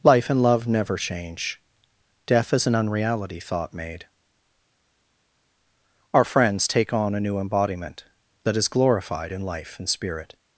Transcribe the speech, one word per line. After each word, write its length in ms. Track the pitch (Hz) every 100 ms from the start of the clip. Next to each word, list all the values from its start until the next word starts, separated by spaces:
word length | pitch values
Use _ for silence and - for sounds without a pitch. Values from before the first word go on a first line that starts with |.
Life 280 | 151 127 -
and 100 | 135
love 240 | 123 117
never 320 | 117 113 101 92
change. 640 | - 90 85 82 - - _ _ _ _ _ _
Death 300 | - 120 120
is 100 | 131
an 80 | 127
unreality 680 | 113 110 107 110 117 95 82
thought 320 | - 87 82
made. 360 | 85 82 80 - _ _ _ _ _ _ _ _ _ _ _ _ _ _ _ _ _ _ _ _
Our 120 | 139
friends 420 | 120 143 113 98 -
take 260 | 120 110
on 220 | 117 104
a 60 | 101
new 180 | 104 101
embodiment 640 | 98 101 101 90 82 - _ _ _ _
that 140 | 113 110
is 100 | -
glorified 680 | 127 131 107 - 80 82
in 120 | 95
life 340 | 95 82 78 -
and 100 | 90
spirit. 460 | - 98 80 78 - _